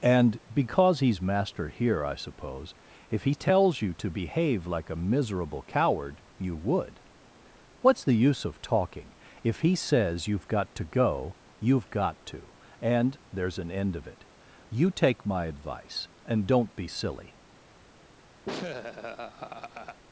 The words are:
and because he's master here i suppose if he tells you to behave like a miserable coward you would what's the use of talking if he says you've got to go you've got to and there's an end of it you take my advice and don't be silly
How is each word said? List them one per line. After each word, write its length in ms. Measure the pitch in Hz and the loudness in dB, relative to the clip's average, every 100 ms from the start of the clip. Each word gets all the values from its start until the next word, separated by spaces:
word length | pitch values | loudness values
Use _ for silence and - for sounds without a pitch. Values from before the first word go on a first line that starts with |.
and 360 | 123 127 123 110 - | 6 6 6 4 -4
because 480 | 143 123 - 185 165 | -2 2 4 4 6
he's 220 | 131 95 | 2 2
master 480 | 92 101 101 - 78 | 0 0 -2 -6 -8
here 340 | - 117 90 | -2 0 0
i 120 | 73 | -2
suppose 580 | 65 - - 71 67 78 - - - - | -6 -10 -12 -10 -10 -12 -18 -20 -20 -6
if 120 | 110 | -2
he 120 | 139 | 0
tells 480 | 147 - 190 196 151 | 0 2 4 4 2
you 100 | 101 | -4
to 160 | 85 101 | -2 -6
behave 560 | 85 90 160 165 110 | -4 -4 0 0 0
like 240 | 87 82 80 | -2 -4 -4
a 60 | |
miserable 680 | 82 90 131 117 95 80 73 | -4 0 0 0 -2 -4 -6
coward 640 | - 143 160 92 71 73 - - | -4 0 0 0 -4 -12 -20 -8
you 180 | 92 82 | -6 -4
would 440 | 90 170 - - - - - - - - - - | -2 -2 -2 -14 -20 -20 -20 -20 -20 -20 -20 2
what's 220 | 254 262 | 4 4
the 120 | - | 4
use 280 | 113 131 139 | 6 6 4
of 180 | 85 76 | -4 -8
talking 540 | - 110 90 - - - - - | 0 0 0 -6 -18 -20 -20 -4
if 160 | 117 - | -2 2
he 160 | 165 | 2
says 520 | 185 - 135 95 87 104 | 2 2 2 2 -2 -2
you've 200 | 101 - | -4 0
got 260 | 107 95 | -2 -2
to 120 | - | -6
go 500 | 78 127 117 71 71 - - - | -4 2 2 0 -6 -12 -20 -4
you've 320 | 110 135 - | 2 2 0
got 340 | 107 90 78 - | -2 -2 -4 -14
to 280 | 64 - - - - | -14 -16 -20 -20 -4
and 400 | 113 120 123 127 - | 0 2 2 -2 -10
there's 280 | 95 92 92 | -4 -2 -4
an 100 | 85 | -6
end 260 | 95 98 | -2 -2
of 120 | 85 - | -2 -10
it 180 | - - - - - - | -18 -20 -20 -20 -20 -8
you 200 | 110 185 | 0 0
take 340 | - 143 123 | 4 2 2
my 220 | 104 92 | -2 -2
advice 640 | 82 71 71 64 - - - - | -2 -6 -10 -10 -10 -12 -12 -16
and 220 | - 113 95 | -2 -2 4
don't 280 | 127 110 | 2 2
be 120 | - 90 | -6 -8
silly 500 | - 101 69 - - - - - - - - - - - - - - 180 127 113 107 113 110 113 - 123 117 117 - 107 - - | -6 -6 -6 -14 -20 -20 -20 -20 -20 -20 -20 -20 -20 -20 -14 -10 -6 -6 -8 -10 -10 -12 -10 -12 -12 -14 -12 -14 -14 -16 -18 -20